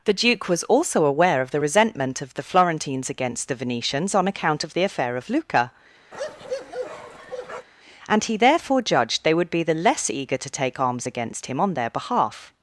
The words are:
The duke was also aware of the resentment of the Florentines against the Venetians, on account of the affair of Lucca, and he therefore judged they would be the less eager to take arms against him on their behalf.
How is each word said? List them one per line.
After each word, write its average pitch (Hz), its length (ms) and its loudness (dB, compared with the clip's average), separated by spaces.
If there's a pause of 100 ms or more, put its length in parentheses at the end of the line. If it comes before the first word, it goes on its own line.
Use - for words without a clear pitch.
The 214 80 4
duke 226 360 2
was 170 140 0
also 233 420 2
aware 143 380 4
of 127 80 -4
the 147 100 0
resentment 143 600 2
of 135 120 -12
the 147 100 -6
Florentines 156 640 2
against - 400 -4
the 139 60 -2
Venetians, 123 600 -2
on 190 140 4
account 160 340 -2
of 160 140 -10
the 170 80 2
affair 123 340 -2
of 123 100 -8
Lucca, 147 440 0 (2250)
and 214 160 2
he 226 140 -4
therefore 262 460 4
judged 127 400 2
they 160 120 4
would 175 140 0
be 170 140 0
the 160 120 0
less 208 360 2
eager 131 260 -4
to - 140 -8
take 131 280 -4
arms 123 280 -2
against 120 400 -6
him 127 160 -6
on 190 140 0
their 120 140 -2
behalf. 143 600 -2 (120)